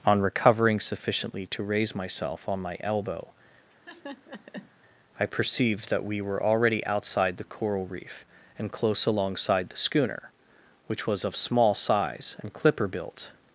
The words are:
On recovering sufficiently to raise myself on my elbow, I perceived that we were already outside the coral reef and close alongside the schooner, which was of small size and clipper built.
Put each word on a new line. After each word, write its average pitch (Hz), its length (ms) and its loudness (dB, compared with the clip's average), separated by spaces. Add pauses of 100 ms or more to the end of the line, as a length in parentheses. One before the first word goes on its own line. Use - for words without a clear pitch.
On 101 160 6
recovering 107 600 6
sufficiently 101 720 -4
to - 100 -6
raise 104 320 0
myself 90 540 -4
on 98 120 -2
my 87 220 -6
elbow, 101 460 -2 (1900)
I 107 80 0
perceived 110 640 0
that 101 140 0
we 104 160 -4
were 98 240 -2
already 110 420 4
outside 98 520 0
the - 80 -8
coral 101 400 -2
reef - 400 -12 (320)
and 107 120 -4
close - 360 0
alongside 98 640 0
the - 80 -10
schooner, - 460 0 (640)
which - 200 -4
was 104 160 0
of 98 140 -4
small 117 380 4
size 98 640 0
and 104 100 -10
clipper - 360 2
built. 92 420 -8 (260)